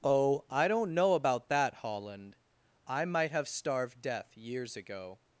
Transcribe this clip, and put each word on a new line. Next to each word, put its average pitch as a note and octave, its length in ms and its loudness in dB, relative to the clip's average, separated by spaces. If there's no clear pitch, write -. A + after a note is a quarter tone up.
"Oh, C#3 460 4
I C#3+ 180 2
don't G#3+ 260 0
know F#3 200 4
about C#3 360 0
that, C#3+ 260 2
Holland. G2+ 640 -8
I C#3 200 0
might D#3+ 260 0
have D3 160 0
starved B2+ 540 -4
death A#2+ 340 -6
years A#2+ 400 -8
ago." F#2+ 440 -12